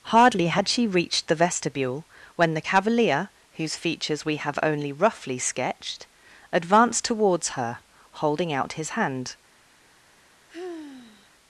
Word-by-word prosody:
Hardly 225 -6 +6
had 190 +4 +1
she 240 +2 +3
reached 180 -5 +1
the 170 -1 +1
vestibule, 150 -4 -1 0.3
when 170 -2 +3
the 155 - -5
cavalier, 210 +1 +2 0.2
whose 160 -2 -5
features 155 -2 -3
we 155 -1 -1
have 145 -1 -5
only 145 -2 -1
roughly 140 - -1
sketched, - - -4 0.5
advanced 210 +7 +4
towards 200 -8 +1
her, 115 0 -6 0.3
holding 155 +1 -2
out 130 - -3
his 155 0 -7
hand. 135 - -4
170 Hz, 120 wpm, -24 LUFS, 150-200 Hz, 0.5 s, Hardly